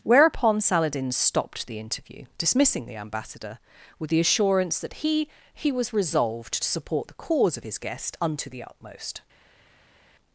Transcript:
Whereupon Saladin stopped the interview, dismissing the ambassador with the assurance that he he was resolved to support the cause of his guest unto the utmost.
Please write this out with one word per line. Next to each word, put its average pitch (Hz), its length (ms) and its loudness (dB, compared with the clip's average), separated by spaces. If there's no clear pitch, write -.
Whereupon 233 580 6
Saladin 143 500 2
stopped - 560 -2
the 110 120 -8
interview, 110 460 -10
dismissing 175 480 2
the 113 80 -10
ambassador 107 640 -10
with 156 100 -6
the 160 100 4
assurance 185 600 2
that - 140 -8
he 311 340 0
he - 180 -2
was 254 220 -2
resolved 135 680 0
to - 100 -4
support - 380 -2
the - 60 -20
cause 254 420 2
of 110 100 -12
his 107 140 -8
guest - 420 -8
unto 156 280 -2
the 123 140 -12
utmost. - 600 -14